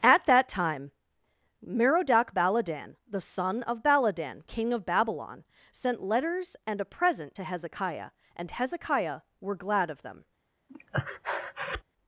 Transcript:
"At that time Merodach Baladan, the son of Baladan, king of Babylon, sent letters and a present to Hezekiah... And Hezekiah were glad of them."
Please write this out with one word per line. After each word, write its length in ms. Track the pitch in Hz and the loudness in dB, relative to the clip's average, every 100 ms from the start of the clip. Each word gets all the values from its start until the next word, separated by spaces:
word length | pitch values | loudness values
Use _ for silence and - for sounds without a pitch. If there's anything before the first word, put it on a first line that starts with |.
"At 220 | 226 320 | 8 6
that 240 | - 254 - | 8 4 4
time 420 | 196 170 143 139 _ _ _ _ _ _ _ | -2 -2 -2 -10 _ _ _ _ _ _ _
Merodach 720 | - 220 247 330 285 233 240 | -6 2 4 4 4 4 4
Baladan, 640 | 185 180 226 180 147 92 - _ | 0 2 2 -2 -6 -10 -18 _
the 140 | 202 | -6
son 400 | - - 185 220 | -4 -2 -2 -2
of 200 | - 233 | -4 0
Baladan, 640 | 294 285 233 175 143 95 - | 4 4 4 0 -8 -10 -10
king 260 | - 226 | -4 -2
of 120 | 240 | -2
Babylon, 580 | 175 180 226 156 113 120 - _ - | 2 2 2 -2 -8 -12 -18 _ -18
sent 280 | - 254 240 | -4 -4 -2
letters 540 | 190 226 320 359 359 - - | 0 0 0 -4 -6 -10 -6
and 140 | 208 | -4
a 60 | 196 | -6
present 500 | - 359 226 147 | 0 0 0 -8
to 100 | - | -10
Hezekiah... 680 | 175 180 156 - 185 131 98 _ _ - | -6 -6 -6 -6 -6 -4 -12 _ _ -10
And 120 | 175 | -10
Hezekiah 720 | - 262 339 - 277 165 143 _ _ | -4 -4 -4 -2 0 0 -6 _ _
were 140 | 190 | -8
glad 340 | 190 185 208 170 | -6 0 0 0
of 140 | 139 | -4
them." 220 | 117 87 _ _ _ _ _ - _ - - - - - - - - - _ _ | -12 -16 _ _ _ _ _ -20 _ -6 -6 -10 -8 -8 -8 -10 -8 -8 _ _